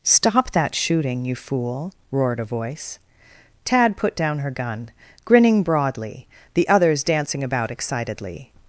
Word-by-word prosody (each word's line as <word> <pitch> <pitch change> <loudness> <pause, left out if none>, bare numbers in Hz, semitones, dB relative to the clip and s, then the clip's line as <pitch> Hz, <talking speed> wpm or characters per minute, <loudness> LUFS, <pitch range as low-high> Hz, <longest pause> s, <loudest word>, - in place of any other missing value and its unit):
"Stop 245 +3 +5
that 165 -6 0
shooting, 135 -7 -1
you 125 0 -4
fool!" 130 +7 -6 0.2
roared 130 -3 -1
a 115 - -4
voice. 115 +6 -8 0.7
Tad 240 -5 +3
put 210 - -3
down 150 -3 -2
her 140 0 -4
gun, 120 -3 -7 0.3
grinning 230 -3 +6
broadly, 135 - -3 0.3
the 175 - +2
others 170 -8 +4
dancing 150 -3 -1
about 125 -3 -2
excitedly. 110 -6 -7
140 Hz, 140 wpm, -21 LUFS, 120-170 Hz, 0.7 s, grinning